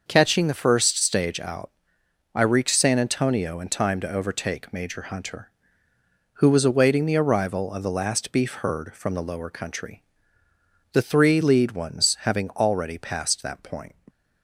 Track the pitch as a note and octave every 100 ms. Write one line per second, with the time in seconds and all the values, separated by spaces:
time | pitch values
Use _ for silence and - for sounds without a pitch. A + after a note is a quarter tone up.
0 | - D#3+ D#3 - E3+ C3+ C3+ A#2+ - -
1 | - G2+ F2 - F2 E2+ - _ _ _
2 | _ _ _ - A2 B2 B2+ - C#3 B2+
3 | A#2+ - C3+ B2 E2+ E2+ F#2+ - G#2 F#2+
4 | E2 G2 G2 - G#2 E2+ - F#2 F2+ -
5 | - F#2+ F#2 F2 - _ _ _ _ _
6 | _ _ _ - D3 C#3 C3+ C3 C3 C#3+
7 | D#3 D#3 D3+ G#2+ F#2+ F#2+ F#2+ G2 G2 F#2
8 | G2 A#2 - C3 B2+ - - D#2 D#2 -
9 | G2+ F2+ E2+ E2+ E2 - E2+ - - -
10 | _ _ _ _ _ _ _ _ _ C3+
11 | - D3 D3+ D#3 D#3+ B2+ A#2+ G2+ E2 -
12 | - - - G2+ F#2+ - A2 G2 E2 E2
13 | - E2+ D#2 - C2+ C#2+ - D#2+ - _
14 | - _ _ _